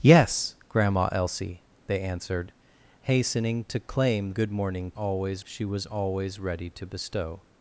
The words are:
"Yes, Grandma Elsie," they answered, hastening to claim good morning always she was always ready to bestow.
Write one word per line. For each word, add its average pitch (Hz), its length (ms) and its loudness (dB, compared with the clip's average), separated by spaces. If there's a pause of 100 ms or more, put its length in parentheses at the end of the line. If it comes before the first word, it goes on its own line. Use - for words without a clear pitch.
"Yes, 143 520 6 (120)
Grandma 101 440 2
Elsie," 92 500 -4 (260)
they 98 120 0
answered, 92 540 -6 (480)
hastening 117 640 0
to - 140 -6
claim 110 520 0
good 101 220 -2
morning 92 420 -4
always 95 520 -4
she - 200 -8
was 101 220 -4
always 95 520 -4
ready 87 320 -6
to - 160 -14
bestow. 90 560 -8 (180)